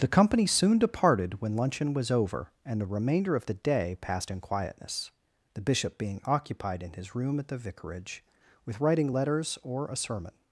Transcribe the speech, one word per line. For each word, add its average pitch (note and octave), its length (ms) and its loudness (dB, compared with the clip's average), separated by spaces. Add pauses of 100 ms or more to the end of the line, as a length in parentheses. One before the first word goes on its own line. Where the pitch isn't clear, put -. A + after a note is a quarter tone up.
The C3+ 60 2
company G#3 400 6
soon G#3+ 320 4
departed A2 600 4
when G#2+ 140 -2
luncheon C3+ 380 0
was C3 160 -2
over, G#2+ 400 0 (160)
and A2+ 160 -2
the G2+ 60 -2
remainder C#3+ 480 0
of A#2+ 100 -2
the A2 80 -2
day F#2+ 480 0
passed F#2 300 -4
in F#2+ 100 -6
quietness, - 720 -6 (460)
the - 40 -6
Bishop A2 380 -2
being G2 260 -6
occupied G#2 580 -4
in E2+ 120 -12
his F#2 200 -12
room C3+ 240 -2
at C#3+ 120 -8
the C3+ 80 -6
vicarage F#2 640 -12 (400)
with A2 160 -8
writing D3 340 2
letters C#3+ 520 -2
or C3+ 240 -6
a C3 80 -8
sermon. G2 380 -6 (180)